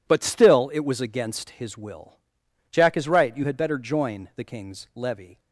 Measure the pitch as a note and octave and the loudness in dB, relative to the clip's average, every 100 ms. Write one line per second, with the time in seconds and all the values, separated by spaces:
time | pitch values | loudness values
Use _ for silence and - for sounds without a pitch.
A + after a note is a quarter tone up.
0 | _ D#3 - - A3 C3+ C3+ D3+ C#3+ A#2+ | _ 0 0 6 8 8 4 -4 -4 -4
1 | B2 B2 A2+ - - - A#2 A2+ G#2 E2 | -6 -6 -8 -8 -14 -14 -14 -12 -16 -16
2 | - _ _ _ _ _ _ - E3 E3 | -20 _ _ _ _ _ _ 2 2 2
3 | C#3+ F3 C3+ B2 C#3+ C3+ D#3+ C#3+ A#2 D3+ | 2 2 2 -2 -6 -4 -4 -4 -4 -2
4 | C3+ G2+ F#2+ - A#2 A#2+ G2 F#2+ - A#2 | -2 -6 -14 -14 -12 -12 -14 -16 -18 -8
5 | B2 G2+ F2+ F2+ _ | -8 -8 -14 _ _